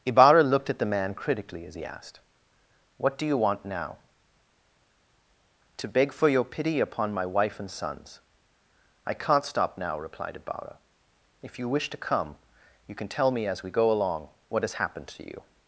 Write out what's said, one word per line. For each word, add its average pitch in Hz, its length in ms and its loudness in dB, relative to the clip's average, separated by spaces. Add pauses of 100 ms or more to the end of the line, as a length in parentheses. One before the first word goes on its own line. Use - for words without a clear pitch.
Ibarra 135 400 8
looked 135 280 2
at 113 80 -4
the 117 60 2
man 101 280 0
critically 98 500 -4
as 85 120 -14
he 78 100 -8
asked, - 360 -16 (760)
"What 135 200 0
do 156 80 -2
you 147 100 2
want 104 280 2
now?" 90 320 -6 (1800)
"To 113 100 -8
beg 135 240 2
for 156 160 2
your 131 160 4
pity 156 340 -2
upon 107 340 0
my 92 140 -2
wife 101 320 0
and 98 100 -8
sons." - 520 -10 (840)
"I 107 100 -4
can't 143 300 2
stop - 320 -2
now," 85 220 -4
replied 80 380 -10
Ibarra. - 420 -12 (640)
"If - 160 -14
you 123 100 -4
wish 143 220 -2
to - 60 -8
come, 80 400 -2 (500)
you 104 80 -12
can 101 140 -8
tell 135 240 2
me 110 160 -2
as 92 160 -6
we 92 60 -8
go 113 200 4
along 90 380 0 (180)
what 110 160 -2
has 104 120 -4
happened - 340 -6
to - 180 -16
you." - 160 -14 (240)